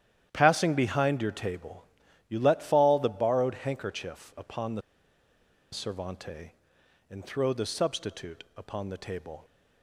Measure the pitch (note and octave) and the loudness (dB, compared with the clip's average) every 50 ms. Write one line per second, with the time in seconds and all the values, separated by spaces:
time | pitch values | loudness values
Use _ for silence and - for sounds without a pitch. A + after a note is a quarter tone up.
0 | _ _ _ _ _ _ - - D3 D#3 D#3 - - E3 D3 C#3 B2+ G#2 F#2+ C#3 | _ _ _ _ _ _ 4 8 8 8 8 8 2 2 4 4 2 2 2 2
1 | C#3 C#3+ C#3+ B2+ A2+ G#2+ G2 - - G2 F2+ F2 - D#2 E2+ F2+ - _ _ _ | 2 2 2 0 -2 -4 -4 -2 -4 -4 -4 -6 -10 -14 -16 -16 -20 _ _ _
2 | _ _ _ _ _ _ A2 A2+ B2 C#3 D#3+ D#3+ - - D#3 D3 C#3+ C#3+ D3 C#3+ | _ _ _ _ _ _ -4 4 4 4 4 4 0 2 4 6 8 6 6 4
3 | C3 A#2 G2+ F#2 A#2 A2+ B2 B2+ B2+ B2+ A#2+ - - C#3 C3+ - - G2+ - - | 2 0 0 2 0 2 4 2 2 0 -2 -4 -6 -6 -6 -4 -8 -8 -8 -8
4 | - F2+ D#2+ - - - - - F#2 - - A#2+ A2+ A2+ A2+ G#2+ - _ _ _ | -10 -10 -14 -14 -20 -18 -18 -18 -16 -10 -8 -6 -6 -4 -6 -8 -10 _ _ _
5 | _ _ _ _ _ _ _ _ _ _ _ _ _ _ - - - A2 F#2+ F#2 | _ _ _ _ _ _ _ _ _ _ _ _ _ _ -14 -8 -8 -6 -6 -6
6 | F2+ F#2 F#2 F2+ - - D#2+ D#2 E2+ D#2 _ _ _ _ _ _ _ _ _ _ | -8 -8 -10 -10 -12 -14 -12 -12 -16 -18 _ _ _ _ _ _ _ _ _ _
7 | _ _ G2 G2 F#2+ - - C#3 C3+ C3 B2+ A#2 G#2+ - - - F3 D#3+ - - | _ _ -14 -14 -14 -8 -2 0 0 0 0 -2 -4 -6 -2 -2 -2 -2 -2 -6
8 | - G#2 - - - F2 E2 - - _ _ - F#2+ - - G#2 G2 G2 F#2 F2+ | -8 -8 -10 -10 -14 -14 -14 -16 -18 _ _ -20 -14 -10 -8 -8 -6 -6 -8 -10
9 | - - F#2+ F2+ - E2+ D#2 D2+ - _ _ _ _ _ _ _ | -8 -8 -8 -8 -8 -12 -16 -16 -18 _ _ _ _ _ _ _